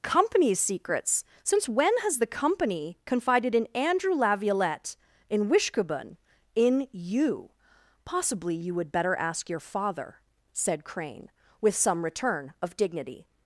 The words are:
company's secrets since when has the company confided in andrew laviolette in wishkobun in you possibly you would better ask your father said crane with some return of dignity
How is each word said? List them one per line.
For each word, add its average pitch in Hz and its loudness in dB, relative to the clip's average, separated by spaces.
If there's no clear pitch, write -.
company's 339 4
secrets - 0
since 403 0
when 269 4
has 370 0
the 226 2
company 202 -2
confided 247 2
in 226 2
andrew 370 0
laviolette 202 0
in 208 0
wishkobun 190 0
in 254 2
you 196 -2
possibly 180 -2
you 170 -6
would 170 -4
better 180 0
ask - -6
your 165 -4
father 196 -6
said 156 -2
crane - -10
with 208 4
some 170 2
return 160 -4
of 175 -6
dignity 165 -4